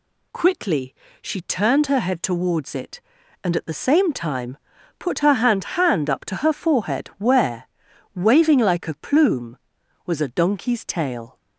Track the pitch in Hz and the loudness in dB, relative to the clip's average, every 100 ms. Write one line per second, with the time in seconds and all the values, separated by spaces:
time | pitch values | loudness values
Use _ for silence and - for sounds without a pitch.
0 | _ _ _ - 349 - - 147 131 _ | _ _ _ 0 0 0 -2 -2 -2 _
1 | _ _ - 190 - - 214 277 285 277 | _ _ -10 -10 -8 -2 2 2 2 0
2 | 175 175 - 175 180 165 139 139 - - | 0 -4 -2 -2 0 -2 -4 -10 -10 -18
3 | _ _ _ _ 180 170 - 156 - 320 | _ _ _ _ -4 -2 -4 -6 0 2
4 | 392 - 160 135 123 131 _ _ _ _ | 2 -2 -4 -4 -6 -10 _ _ _ _
5 | - - 196 254 240 196 - - 277 190 | -6 2 2 4 2 0 -2 0 2 2
6 | 143 135 - 175 311 294 330 277 180 143 | 0 -2 -4 -2 0 0 0 0 0 -6
7 | - _ 214 262 143 117 - _ _ _ | -8 _ 0 2 0 -4 -16 _ _ _
8 | _ 180 196 277 311 269 214 175 - 147 | _ -2 4 4 6 4 4 0 -4 -8
9 | - 294 285 131 120 117 _ _ _ _ | 0 2 4 2 -6 -14 _ _ _ _
10 | - 151 139 - 175 202 - 240 - 180 | -6 -2 -2 0 0 0 -4 -4 -4 -4
11 | 139 120 117 _ _ | -4 -6 -10 _ _